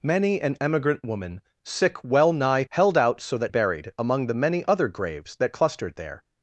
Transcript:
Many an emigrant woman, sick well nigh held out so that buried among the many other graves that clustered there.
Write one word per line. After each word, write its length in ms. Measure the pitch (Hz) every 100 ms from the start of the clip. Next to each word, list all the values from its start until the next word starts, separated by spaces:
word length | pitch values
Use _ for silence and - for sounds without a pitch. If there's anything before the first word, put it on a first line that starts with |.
Many 380 | 143 180 202 202
an 160 | 143 143
emigrant 440 | 147 156 139 143
woman, 380 | 113 107 90 92 _ _
sick 400 | - - 180 -
well 300 | 123 135 165
nigh 300 | 160 135 131 131
held 280 | - 196 165
out 240 | 120 -
so 160 | - 120
that 160 | 113
buried 460 | 117 101 78 80 -
among 280 | 120 135 123
the 80 |
many 300 | 117 147 175 -
other 220 | 190 127
graves 480 | 92 90 76 - -
that 160 | 123
clustered 440 | - 160 - 92 -
there. 260 | 78 67 _ _